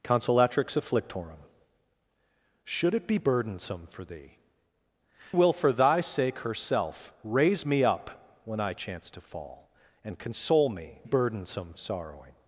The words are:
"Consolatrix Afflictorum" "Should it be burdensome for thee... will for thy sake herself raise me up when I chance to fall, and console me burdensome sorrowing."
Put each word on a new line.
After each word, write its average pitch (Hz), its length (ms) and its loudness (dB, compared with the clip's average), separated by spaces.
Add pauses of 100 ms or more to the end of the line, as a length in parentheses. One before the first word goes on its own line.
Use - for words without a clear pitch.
"Consolatrix 123 720 2
Afflictorum" 90 600 -2 (1200)
"Should - 300 0
it 226 140 -4
be 214 100 0
burdensome 107 720 -2
for - 180 -14
thee... 78 340 -16 (920)
will 175 220 6
for 143 200 2
thy 135 280 4
sake 131 400 -2
herself 107 720 -4 (120)
raise 139 420 2
me 143 180 2
up - 600 -2
when 110 160 -6
I 98 140 -2
chance - 360 -10
to - 100 -16
fall, - 500 -16 (340)
and 107 140 -10
console 147 500 2
me 85 340 -10
burdensome 104 760 -2
sorrowing." 76 580 -10 (140)